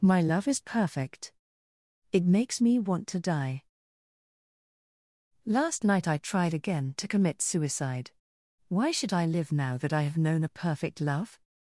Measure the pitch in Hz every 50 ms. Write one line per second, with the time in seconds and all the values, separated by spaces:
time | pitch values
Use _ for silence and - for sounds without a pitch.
0 | 196 185 185 180 165 156 160 180 202 277 269 - _ - - 233 202 170 - 139
1 | 131 - - _ - - _ _ _ _ _ _ _ _ _ _ _ _ _ _
2 | _ _ - 185 175 180 180 208 247 - - - 240 233 240 247 208 196 180 170
3 | - - - 180 170 185 165 147 135 131 131 135 _ _ _ _ _ _ _ _
4 | _ _ _ _ _ _ _ _ _ _ _ _ _ _ _ _ _ _ _ _
5 | _ _ _ _ _ _ _ _ _ 220 214 262 302 330 - - - 202 202 185
6 | - 170 151 147 - - - 190 175 170 156 156 - 208 180 147 135 135 139 -
7 | - 202 - 202 190 165 143 - - - - 175 151 139 - - 147 131 127 127
8 | 123 - _ _ _ _ _ _ _ _ _ _ _ _ 175 190 254 320 330 -
9 | - 202 196 175 170 165 165 170 156 - 151 147 139 131 127 127 - 143 156 151
10 | 147 147 156 165 160 156 160 160 156 151 _ - - 170 151 - - - - -
11 | 147 147 139 151 214 - - _ _ _ _ _